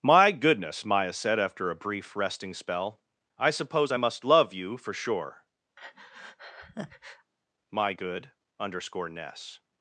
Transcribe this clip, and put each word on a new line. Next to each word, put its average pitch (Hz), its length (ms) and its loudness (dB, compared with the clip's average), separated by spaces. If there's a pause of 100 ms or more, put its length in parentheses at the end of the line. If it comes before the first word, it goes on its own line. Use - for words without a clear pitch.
"My 185 280 8
goodness," 120 520 0
Maya 98 300 2
said 110 240 0
after 95 320 0
a 85 60 -2
brief 101 400 -8
resting 98 400 -4
spell. 90 460 -4 (360)
"I 147 140 2
suppose 147 420 0
I 123 60 0
must 120 280 -2
love 135 300 6
you 95 240 -8
for 104 160 -8
sure. 87 500 -6 (2250)
My 101 220 0
good 90 400 -8 (260)
underscore 90 520 -6
ness!" 80 500 -14 (220)